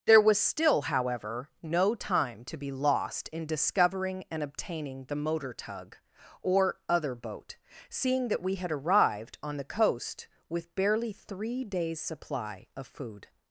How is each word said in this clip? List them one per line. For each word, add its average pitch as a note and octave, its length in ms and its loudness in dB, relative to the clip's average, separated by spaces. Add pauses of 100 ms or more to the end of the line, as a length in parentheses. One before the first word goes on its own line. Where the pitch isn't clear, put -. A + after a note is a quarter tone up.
There A3 160 10
was G#3 180 6
still, B3+ 440 2
however, B2 640 -2 (120)
no F3 320 2
time C3 520 -2
to - 120 -8
be C#3 140 -6
lost C3+ 560 0
in E3 180 -6
discovering F#3 840 0
and D#3+ 100 -4
obtaining C#3+ 640 -6
the D3 100 -4
motor D3 380 -2
tug G2 440 -12 (440)
or F#3+ 480 2
other D#3 240 2
boat, A2+ 440 -10 (300)
seeing B3+ 420 0
that G3 120 0
we F#3+ 140 0
had F3+ 160 -4
arrived C#3+ 720 2
on D3 140 -4
the C#3 60 -4
coast D#3+ 640 0 (220)
with E3+ 240 -4
barely G#3+ 400 0
three A3+ 500 -6
days' E3+ 380 -2
supply G#2+ 760 -6
of C3+ 120 -8
food. G#2+ 400 -10 (240)